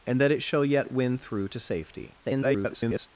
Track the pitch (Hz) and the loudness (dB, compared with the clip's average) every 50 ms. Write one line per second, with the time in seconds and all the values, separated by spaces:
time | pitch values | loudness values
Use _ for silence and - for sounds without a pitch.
0 | _ - 123 127 139 143 151 127 - - - 151 143 143 143 139 - - 127 131 | _ 0 2 4 4 4 2 0 0 0 0 2 2 4 2 2 0 0 0 0
1 | 127 123 123 127 - - 117 104 98 95 - 117 - - 101 85 78 - - - | 2 2 0 -2 -4 -6 -4 -4 -4 -4 -6 -10 -6 -4 -4 -4 -4 -8 -12 -14
2 | - - - - - 117 135 135 139 135 139 - - 101 - - 117 117 - - | -14 -14 -16 -8 -4 -2 0 2 2 2 2 2 0 -2 -2 -2 -2 -2 -2 -2
3 | - - - | -6 -10 -18